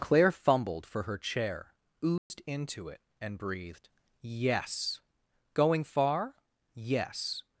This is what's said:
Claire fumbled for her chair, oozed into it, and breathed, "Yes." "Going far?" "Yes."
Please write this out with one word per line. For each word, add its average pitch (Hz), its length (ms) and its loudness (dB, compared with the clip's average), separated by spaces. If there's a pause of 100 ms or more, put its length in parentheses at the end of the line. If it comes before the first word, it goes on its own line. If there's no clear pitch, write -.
Claire 170 300 6
fumbled 107 540 2
for 107 180 -6
her 101 140 -4
chair, 101 560 -4 (300)
oozed - 440 -2
into 139 420 -8
it, 69 120 -14 (200)
and 104 160 -8
breathed, 92 500 -8 (320)
"Yes." 117 800 -2 (540)
"Going 156 300 4
far?" 151 540 0 (360)
"Yes." 117 680 -4 (160)